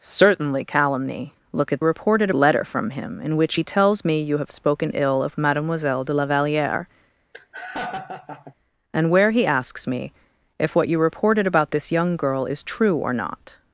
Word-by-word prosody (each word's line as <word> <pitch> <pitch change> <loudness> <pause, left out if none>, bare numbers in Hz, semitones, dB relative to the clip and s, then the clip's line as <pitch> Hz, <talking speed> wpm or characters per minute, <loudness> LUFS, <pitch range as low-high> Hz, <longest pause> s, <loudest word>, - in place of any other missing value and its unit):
"Certainly 150 -8 +3
calumny. 140 -1 -1 0.2
Look 145 0 -2
at 145 +2 -2
reported 210 +6 +2
letter 145 +2 +4
from - - -4
him, - - -10
in 155 +3 -2
which 160 0 +1
he 165 - +1
tells 200 +3 +2
me 155 -3 0
you 150 0 -1
have 145 - -7
spoken 145 +2 -1
ill 135 -2 +1
of 150 - -6
Mademoiselle 150 -2 -1
de 150 - -3
la 145 0 +1
Valliere; 145 +1 0 2.0
and 160 +1 +1
where 195 +5 +6
he 240 +1 +2
asks 130 -4 -1
me, 125 -1 -5 0.5
if 155 +1 -1
what 170 -3 +3
you 165 0 +1
reported 210 +6 +2
about 155 -5 +2
this 150 0 -3
young 170 0 0
girl 135 -2 -1
is 140 +2 -5
true 210 -8 +1
or 125 -2 -2
not. 120 - -7
150 Hz, 170 wpm, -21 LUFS, 145-165 Hz, 2.0 s, where